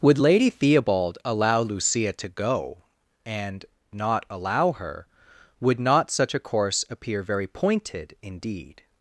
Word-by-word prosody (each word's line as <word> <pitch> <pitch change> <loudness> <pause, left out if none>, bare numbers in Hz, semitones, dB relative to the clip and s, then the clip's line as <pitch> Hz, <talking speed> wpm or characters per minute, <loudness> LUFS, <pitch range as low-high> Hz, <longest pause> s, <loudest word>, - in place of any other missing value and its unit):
Would 145 -2 +7
Lady 180 - +6
Theobald 115 - +2
allow 115 -1 +2
Lucia 105 0 0
to 105 - -9
go? 90 - -4 0.4
and, 100 -4 -8 0.3
not 110 +2 -1
allow 100 - 0
her, - - -12 0.5
would 125 0 +2
not 130 +3 +3
such - - +1
a - - 0
course 100 -2 0
appear 110 -4 -6
very 100 0 -3
pointed 205 - -3
indeed? 95 -1 -11
110 Hz, 135 wpm, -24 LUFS, 100-135 Hz, 0.5 s, Would